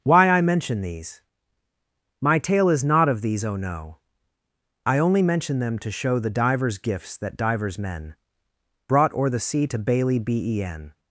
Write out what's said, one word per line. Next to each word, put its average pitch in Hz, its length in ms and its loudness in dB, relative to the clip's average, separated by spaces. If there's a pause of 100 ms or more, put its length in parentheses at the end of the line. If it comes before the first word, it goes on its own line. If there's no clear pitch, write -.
Why 180 260 6
I 180 120 4
mention 170 400 0
these 82 400 -10 (1000)
My 151 180 2
tale 190 300 2
is 143 140 2
not 156 240 4
of 117 140 0
these, 107 240 -2
oh 104 100 -2
no! 82 440 -6 (840)
I 131 140 2
only 180 240 4
mention 170 380 0
them 117 180 -2
to 107 140 -6
show 127 260 -2
The 110 140 -2
divers 120 480 0
gifts - 380 -6
that - 200 -8
divers 107 400 -2
men 85 380 -8 (720)
Brought 143 260 2
o'er 135 160 0
the 123 100 -2
sea 147 280 -2
to 123 100 -6
BAILEY 127 400 0
B 110 420 -2
E 98 40 -2
N. 78 300 -10 (160)